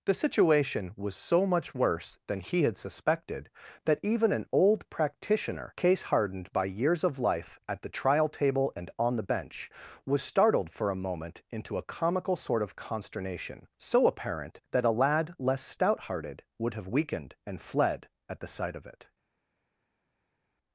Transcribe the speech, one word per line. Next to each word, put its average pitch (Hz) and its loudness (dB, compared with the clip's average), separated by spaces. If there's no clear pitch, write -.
The 190 2
situation 147 4
was 98 -4
so 180 2
much 180 0
worse 101 2
than 98 -2
he 170 2
had 117 2
suspected 95 -4
that 156 4
even 214 2
an 117 -2
old 185 4
practitioner, 117 -2
case 185 4
hardened 95 0
by 95 0
years 147 0
of 139 -2
life 90 0
at 98 -6
the - -10
trial 147 2
table 135 0
and 90 -8
on 120 2
the 104 -4
bench, 90 -4
was 135 2
startled 160 2
for 104 -2
a 95 -2
moment 85 -6
into 107 -6
a 90 -2
comical 175 -2
sort 117 0
of 104 -4
consternation, - -8
so 247 2
apparent 80 -4
that 120 2
a 113 2
lad 151 2
less 131 0
stout - 0
hearted 78 -8
would 113 -2
have 95 -8
weakened 98 -4
and 95 -8
fled 110 -2
at 92 -8
the - -8
sight 87 -6
of - -14
it. - -20